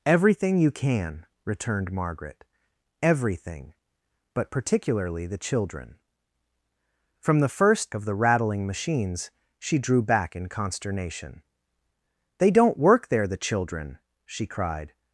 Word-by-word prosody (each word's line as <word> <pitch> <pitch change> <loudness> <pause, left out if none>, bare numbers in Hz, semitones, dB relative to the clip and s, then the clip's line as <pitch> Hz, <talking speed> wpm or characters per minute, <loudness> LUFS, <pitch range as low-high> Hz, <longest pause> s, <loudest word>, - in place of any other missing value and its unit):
"Everything 190 +3 +4
you 155 -4 +5
can," 90 - -3 0.2
returned 105 -3 -4
Margaret; 85 -5 -8 0.6
"everything! 90 - -1 0.6
But - - -3
particularly 100 - -2
the 100 - -7
children." 90 - -5 1.2
From 155 -1 +3
the 140 -2 +3
first 205 - +3
of 105 -1 -6
the 105 -2 -3
rattling 115 -3 +2
machines 100 - -4 0.3
she 160 - 0
drew 125 -1 +2
back 90 -5 +1
in 90 +1 -9
consternation. 100 -2 -7 1.0
"They 190 +2 +7
don't 230 -2 +6
work 210 - +6
there 110 -5 +1
the 95 - -5
children!" 85 - -5 0.3
she - - -7
cried. 75 -2 -6
105 Hz, 120 wpm, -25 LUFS, 90-145 Hz, 1.2 s, They